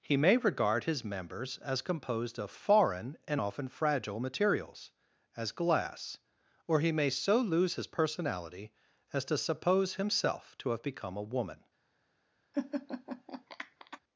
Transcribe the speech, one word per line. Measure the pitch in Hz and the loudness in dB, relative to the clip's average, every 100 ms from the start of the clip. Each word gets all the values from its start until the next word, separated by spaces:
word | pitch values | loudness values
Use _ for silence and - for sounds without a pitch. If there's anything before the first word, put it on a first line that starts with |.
He | - 139 | 2 4
may | 151 247 | 6 6
regard | 226 135 107 113 | 2 2 2 2
his | 170 147 | 0 -4
members | 110 101 87 92 127 - | -4 -6 -6 -8 -8 -8
as | 135 131 | -4 -4
composed | - 165 - 117 117 - | -2 -4 -2 -2 -2 -6
of | 104 | -8
foreign | - - 214 143 90 113 151 - | -6 4 6 6 2 -6 -10 -4
and | 147 | 0
often | 101 120 135 | 0 -2 -8
fragile | - 151 143 110 104 | 0 0 2 -2 -4
materials, | 131 - 208 139 78 - - _ _ _ _ | -4 2 2 2 -2 -14 -20 _ _ _ _
as | - 113 | -6 -6
glass, | - 170 143 87 - - - _ _ _ _ - | -2 2 2 2 -8 -12 -14 _ _ _ _ 0
or | 156 | 2
he | 160 | 4
may | 156 143 | 2 0
so | - - 226 | 0 2 4
lose | 226 165 180 | 4 2 2
his | - - | 0 -4
personality | - 156 - 160 92 85 90 107 _ _ _ _ | 0 0 0 -2 -2 -6 -10 -12 _ _ _ _
as | 143 | -6
to | - 147 | 0 -2
suppose | - 156 - 190 190 | 0 0 2 2 2
himself | - 202 - 147 - - - | -2 -2 0 0 -2 -10 -4
to | 127 | -2
have | 117 | 0
become | 143 131 98 98 | -2 -6 -6 -4
a | |
woman. | 104 127 98 73 _ _ _ _ _ _ _ _ _ - - 285 - 254 - 254 - 262 _ - - _ - - _ | -2 0 -2 -6 _ _ _ _ _ _ _ _ _ -4 -2 -6 -6 -12 -10 -14 -12 -16 _ -14 -14 _ -20 -20 _